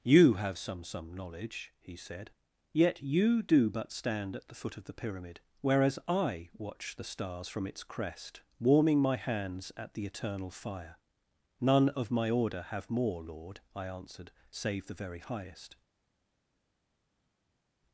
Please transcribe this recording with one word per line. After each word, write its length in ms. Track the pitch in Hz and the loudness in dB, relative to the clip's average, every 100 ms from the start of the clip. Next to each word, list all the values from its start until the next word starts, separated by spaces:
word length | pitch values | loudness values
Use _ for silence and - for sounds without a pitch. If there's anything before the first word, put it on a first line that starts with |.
"'You 320 | 120 156 156 | 10 10 10
have 220 | 98 101 92 | 6 -2 -6
some 260 | - 92 | -8 -8
some 300 | 85 95 82 | -8 -10 -8
knowledge,' 580 | 92 90 82 110 - - _ | -10 -10 -10 -10 -10 -12 _
he 160 | - | -16
said, 360 | 87 - 87 107 _ _ _ _ | -16 -12 -12 -12 _ _ _ _
'yet 300 | 151 170 - | 2 2 2
you 400 | 139 156 214 233 | -2 2 4 2
do 260 | - 151 113 | 6 6 6
but 220 | 95 - | 0 -6
stand 440 | - 123 107 98 | -6 -2 -2 -4
at 120 | 95 - | -8 -12
the 80 | |
foot 200 | - 117 | -10 -10
of 100 | 107 | -8
the 80 | - | -14
pyramid, 480 | - 117 95 87 85 _ _ | -8 -8 -8 -10 -14 _ _
whereas 380 | 135 135 135 139 - | 2 4 4 0 -2
I 420 | 180 156 87 85 - | -2 0 -4 -12 -10
watch 380 | 104 - - | -10 -10 -12
the 80 | - | -10
stars 440 | - - 98 90 - | -12 -8 -6 -6 -8
from 200 | 110 95 | -6 -6
its 160 | - | -6
crest, 580 | - - 95 - - - _ _ | -12 -6 -6 -6 -18 -20 _ _
warming 400 | 117 147 156 147 | 6 6 6 4
my 160 | 135 127 | 4 0
hands 540 | 127 107 98 92 - - | -2 -4 -4 -8 -10 -12
at 160 | 110 | -10
the 120 | - 98 | -8 -8
eternal 460 | - 110 98 92 | -6 -6 -4 -8
fire.' 460 | - 113 95 85 - _ _ _ _ _ _ | -8 -8 -8 -12 -18 _ _ _ _ _ _
"'None 280 | 123 135 135 | 4 6 6
of 220 | 139 110 | 2 -2
my 180 | 120 113 | 0 2
order 320 | 120 110 95 | 2 0 -2
have 280 | 87 104 - | -6 -8 -4
more, 320 | 117 120 85 | -2 0 -2
lord,' 380 | 82 80 85 98 _ 101 | -8 -12 -14 -16 _ -8
I 120 | 95 | -8
answered, 440 | 92 90 - 87 _ _ | -8 -12 -16 -18 _ _
'save 380 | - 113 101 - | -6 -4 -4 -6
the 60 | |
very 260 | 95 95 87 | -10 -8 -10
highest.' 560 | - 117 92 - - - _ _ _ _ _ _ _ _ _ _ _ _ _ _ _ _ _ _ _ _ _ | -8 -8 -8 -16 -20 -20 _ _ _ _ _ _ _ _ _ _ _ _ _ _ _ _ _ _ _ _ _